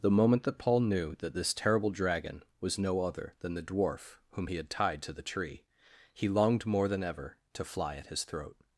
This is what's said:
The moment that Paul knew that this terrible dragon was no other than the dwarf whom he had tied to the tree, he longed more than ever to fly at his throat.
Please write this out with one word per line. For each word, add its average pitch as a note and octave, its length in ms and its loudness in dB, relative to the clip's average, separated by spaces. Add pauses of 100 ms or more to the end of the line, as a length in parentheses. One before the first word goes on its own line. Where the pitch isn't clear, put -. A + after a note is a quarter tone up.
The G2+ 100 4
moment A#2 320 6
that - 140 -4
Paul A#2+ 220 2
knew F#2+ 400 0
that E2 160 -6
this F2 180 -2
terrible G#2+ 380 2
dragon E2+ 500 -2 (180)
was F#2 200 -2
no F#2+ 220 2
other - 400 -4
than F2 120 -4
the E2+ 80 -4
dwarf F#2 540 -2 (160)
whom F2+ 160 -6
he F2+ 100 -4
had D#2+ 140 -8
tied E2+ 320 -2
to - 120 -10
the D2+ 80 -12
tree, - 440 -8 (480)
he G#2+ 160 -2
longed G#2+ 360 4
more G2+ 220 2
than G2 160 0
ever D#2 340 -8 (140)
to - 140 -6
fly D2 320 -4
at C#2+ 100 -14
his - 160 -6
throat. - 360 -8 (180)